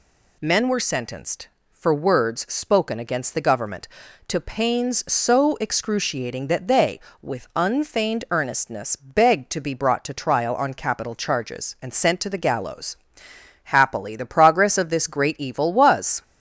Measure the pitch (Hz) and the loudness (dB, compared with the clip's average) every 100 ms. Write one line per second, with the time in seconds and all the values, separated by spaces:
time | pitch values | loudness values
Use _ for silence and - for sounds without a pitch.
0 | _ _ _ _ 156 180 254 247 - 135 | _ _ _ _ 0 0 2 -2 -2 -4
1 | 117 78 - - - _ _ _ 165 147 | -6 -12 -10 -12 -14 _ _ _ 0 2
2 | 175 165 113 113 - - - 202 - 113 | 2 2 2 -4 -8 -10 2 2 2 -6
3 | 117 127 - 165 147 127 110 92 - - | -4 -4 -4 -2 0 0 -2 -8 -14 -20
4 | - - - 175 - - 233 240 247 240 | -20 -20 -6 -6 -4 -4 -2 0 -2 -4
5 | - - - 247 294 - 220 - - 208 | -2 -2 4 4 4 0 -2 -4 -2 -2
6 | - 139 123 127 135 170 185 262 135 80 | -2 -4 -6 -6 -2 -2 2 2 2 -2
7 | - _ 143 127 - 165 180 262 302 233 | -16 _ -10 -10 -6 -2 0 0 -2 -2
8 | 220 226 - 170 131 - - 110 117 - | -2 -4 -2 -2 -2 -4 -8 -8 -8 -8
9 | 135 170 240 175 123 156 143 131 135 120 | -2 4 4 4 -2 -8 -6 0 0 0
10 | - - - 131 117 - 135 131 143 120 | -4 -6 0 0 0 -2 -4 -4 -4 -4
11 | 117 117 - 127 110 - - - 127 - | -6 -8 -2 -2 -4 -10 -12 -12 -6 0
12 | 170 180 202 190 160 117 90 64 - - | 0 0 -4 -2 -2 -2 -4 -10 -12 -14
13 | _ _ - - - _ - 139 135 107 | _ _ -20 -20 -20 _ 0 4 4 2
14 | 101 110 123 - 160 160 202 202 165 165 | -6 -8 -2 6 6 6 2 2 0 -2
15 | - 143 143 - 135 123 160 196 277 120 | -2 0 -2 -2 -8 -2 0 6 6 4
16 | - - _ _ | -2 -6 _ _